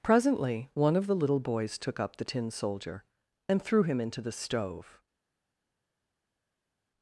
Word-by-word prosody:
Presently 220 - +4
one 150 +2 +5
of 195 +2 +2
the 200 - +3
little 140 -5 +2
boys 115 -4 -2
took - - -6
up - - -4
the - - -5
tin 115 -3 -3
soldier, 100 -3 -6 0.5
and 195 0 +4
threw 215 +1 +4
him 145 -8 0
into 115 +2 -4
the 115 0 -5
stove. 100 -8 -5
130 Hz, 145 wpm, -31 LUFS, 115-190 Hz, 0.5 s, one